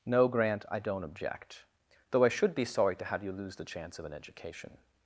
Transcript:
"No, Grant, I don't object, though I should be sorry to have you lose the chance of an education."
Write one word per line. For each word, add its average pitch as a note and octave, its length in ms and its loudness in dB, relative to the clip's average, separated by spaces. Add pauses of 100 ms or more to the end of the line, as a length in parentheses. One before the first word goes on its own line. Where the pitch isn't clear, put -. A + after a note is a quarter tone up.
"No, B2 220 6
Grant, A2 420 2
I G#2 100 -4
don't G2 240 -4
object, - 600 -8 (460)
though B2 120 6
I A#2+ 60 8
should F3+ 260 2
be B2+ 100 0
sorry G2 320 2
to G#2+ 80 -8
have G2+ 180 -4
you G2 80 -4
lose F#2+ 240 -8
the F2+ 100 -10
chance E2+ 340 -12
of E2 60 -10
an D2+ 80 -10
education." - 640 -14 (280)